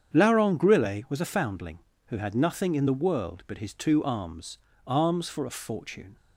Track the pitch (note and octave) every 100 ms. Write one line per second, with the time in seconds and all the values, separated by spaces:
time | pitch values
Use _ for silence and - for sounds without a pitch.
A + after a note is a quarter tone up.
0 | _ D3 G#3 A3+ G#3 E3 F3+ G3+ G#2 G2+
1 | B2+ C#3+ F3 G#3 C3 F#2+ F2 D#2+ _ _
2 | _ A2+ G#2 A2+ E3 - F#3 D3 C#3 C3+
3 | F3+ D3 E2+ F2 - G2 G#2+ - D3+ D3+
4 | D3 A2+ E2+ E2 - - _ _ - C3+
5 | E3 F3 E3 - B2+ - - A2 - -
6 | F#2+ - _